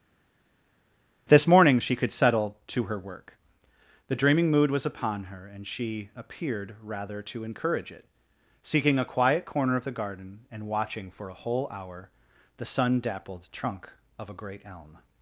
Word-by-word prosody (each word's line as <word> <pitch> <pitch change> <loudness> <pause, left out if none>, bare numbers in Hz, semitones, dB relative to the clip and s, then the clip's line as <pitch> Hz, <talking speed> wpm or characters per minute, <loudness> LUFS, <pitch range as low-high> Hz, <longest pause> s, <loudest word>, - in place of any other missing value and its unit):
This 150 0 +9
morning 170 -7 +9
she 125 - -1
could 125 -1 -2
settle 110 -3 +2
to 120 - -2
her 110 -2 -5
work. 95 -1 -15 0.7
The 135 - -2
dreaming 145 +6 +4
mood 145 -1 +4
was 140 0 -1
upon 110 -8 -4
her, 95 0 -15
and 100 0 -14
she 110 -3 -6
appeared 115 - -8
rather 105 -1 -8
to 110 +2 -9
encourage 110 -1 -4
it, - - -20 0.6
seeking 145 -2 +2
a 130 - +1
quiet 130 +8 +2
corner 130 -3 -1
of 125 - -3
the 135 - -6
garden 100 -3 -9
and 110 -1 -11
watching 105 -2 -4
for 95 +2 -13
a 95 - -13
whole 125 +8 -4
hour 95 -1 -13 0.5
the - - -9
sun 125 -1 +1
dappled 95 -5 -8
trunk - - -7 0.3
of 110 -2 -12
a - - -12
great 100 +1 -13
elm. 80 -6 -18
110 Hz, 165 wpm, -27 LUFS, 100-130 Hz, 0.7 s, This